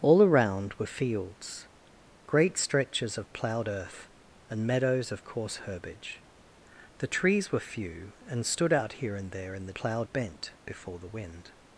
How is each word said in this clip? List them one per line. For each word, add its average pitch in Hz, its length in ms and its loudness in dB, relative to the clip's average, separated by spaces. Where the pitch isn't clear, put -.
All 170 220 10
around 104 520 6
were 107 120 -4
fields, 104 800 -6
great 165 300 4
stretches - 600 0
of - 160 -10
ploughed 113 340 -2
earth 98 400 -8
and 110 180 -2
meadows 127 460 2
of 104 120 -8
coarse - 420 -6
herbage. - 580 -12
The 135 100 -4
trees 196 440 2
were 120 80 2
few, 90 540 -10
and 120 200 -4
stood 165 260 2
out 127 220 2
here 107 200 -4
and 98 160 -8
there 95 240 -8
in 95 120 -10
the 92 120 -12
ploughed, 113 380 -4
bent 110 400 -6
before - 340 -12
the 90 160 -14
wind. 87 360 -12